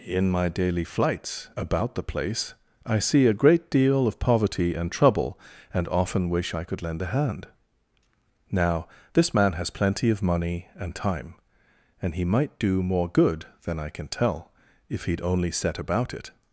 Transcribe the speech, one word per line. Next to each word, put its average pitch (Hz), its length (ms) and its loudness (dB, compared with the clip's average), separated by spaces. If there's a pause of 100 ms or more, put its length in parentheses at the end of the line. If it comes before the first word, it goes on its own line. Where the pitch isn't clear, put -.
"In 92 260 0
my 90 180 0
daily 87 340 0
flights - 720 -4
about 85 380 -2
the 78 80 -4
place, - 520 -6 (300)
I 113 140 0
see 135 280 4
a 113 80 6
great 165 360 4
deal 135 360 4
of 107 120 -2
poverty 101 560 2
and 85 180 -4
trouble, 107 460 2 (340)
and 87 160 0
often 90 420 0
wish 87 240 -2
I 82 100 -4
could - 180 -6
lend 82 200 -6
a 90 40 -4
hand. 123 420 -4 (1000)
Now, 87 380 0 (260)
this 170 200 2
man 101 200 4
has 87 160 -6
plenty 101 400 0
of 101 120 0
money 87 520 -2
and 85 200 -8
time; 85 420 -6 (680)
and 87 120 -2
he 90 100 -2
might 113 340 0
do 95 240 0
more 90 260 0
good 87 380 2 (160)
than 80 180 -6
I 76 80 -6
can 76 200 -10
tell, 85 440 -4 (380)
if - 160 -6
he'd 85 160 -2
only 90 280 0
set - 280 -4
about 90 340 -2
it. - 200 -14 (220)